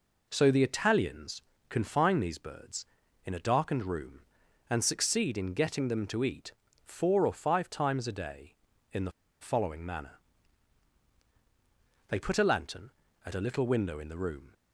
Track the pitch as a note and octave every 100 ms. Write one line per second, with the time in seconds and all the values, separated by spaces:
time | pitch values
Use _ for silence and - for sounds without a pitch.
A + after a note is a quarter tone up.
0 | _ _ _ - C#3 C3+ C3 - G#3 G#3+
1 | E2+ C2+ D2+ - _ _ _ - G2+ C#3+
2 | E3 F3+ F2 D#2+ - C#2+ - - - _
3 | _ _ - F2+ A2+ C3 D#3+ C#3 F#2+ E2+
4 | C2+ C#2 _ _ _ _ _ A#2 - -
5 | - A3+ G3 G#2 F#2+ F#2 D#3+ - C3 A2+
6 | G2+ A2+ C3 - - _ _ _ - -
7 | E3+ G3 C#3+ - D3 F3+ E3+ - C#3+ C3+
8 | A#2 G2+ D#2+ C#2+ C#2 _ _ _ _ G2+
9 | F#2 - _ _ - B2 F#2 D#2 E2 E2
10 | C#2+ - _ _ _ _ _ _ _ _
11 | _ _ _ _ _ _ _ _ _ _
12 | _ G#2 - F#3 G3+ G#2 D#2 - A2+ _
13 | _ _ - F#2 F#2+ - B2 B2 F#2+ D2+
14 | D2+ E2 F#2 C#2+ - _ _